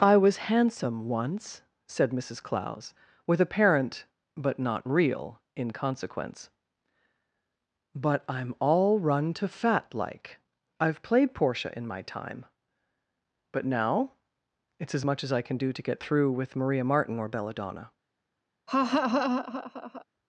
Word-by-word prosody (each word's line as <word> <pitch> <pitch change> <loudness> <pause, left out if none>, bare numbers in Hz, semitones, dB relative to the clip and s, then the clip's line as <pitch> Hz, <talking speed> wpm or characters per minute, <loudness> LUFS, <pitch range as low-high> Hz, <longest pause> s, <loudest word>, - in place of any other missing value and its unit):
"I 200 +1 +10
was 200 +1 +5
handsome 220 - +2
once," 125 - -4 0.3
said - - +1
Missus 125 -2 -5
Clowes, - - -6 0.3
with 170 +1 +4
apparent, 180 - +4 0.3
but 140 -4 -1
not 120 -4 -1
real, 130 -4 +1 0.2
inconsequence. 130 +2 -5 1.4
"But 145 0 0
I'm 130 -3 -5
all 185 +9 +5
run 150 -2 +2
to 200 - -2
fat, 220 +2 0
like. - - -7 0.4
I've 160 -1 +1
played 255 +3 +4
Portia 125 -3 0
in 120 - -7
my 95 -5 -7
time. - - -10 1.0
But - - -2
now 130 - +1 0.7
it's 155 -4 -6
as 140 -1 -1
much 140 -1 0
as 140 0 -3
I 120 - +2
can 125 +2 -4
do 130 0 -1
to - - -10
get - - -3
through 145 -3 +2
with 130 +1 -4
Maria 130 -1 0
Martin 140 -4 +2
or 110 - -3
Belladonna." 105 -4 -7
135 Hz, 125 wpm, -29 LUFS, 125-170 Hz, 1.4 s, I